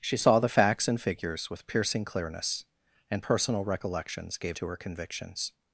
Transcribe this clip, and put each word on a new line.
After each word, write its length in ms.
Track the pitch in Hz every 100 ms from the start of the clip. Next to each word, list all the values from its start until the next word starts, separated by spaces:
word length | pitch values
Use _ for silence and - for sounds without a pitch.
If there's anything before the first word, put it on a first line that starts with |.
She 160 | - 123
saw 220 | 131 113
the 100 | 120
facts 380 | - 101 113 -
and 120 | 117
figures 520 | - 92 85 80 -
with 160 | 87 -
piercing 380 | 117 104 113
clearness, 600 | 104 95 82 85 - - - _ _ _ _
and 120 | 101
personal 440 | - 117 - 107
recollections 720 | 101 95 95 87 - - 85 -
gave 200 | 87
to 140 | 82 85
her 100 | 87
convictions. 760 | 95 87 82 - 90 92 - _ _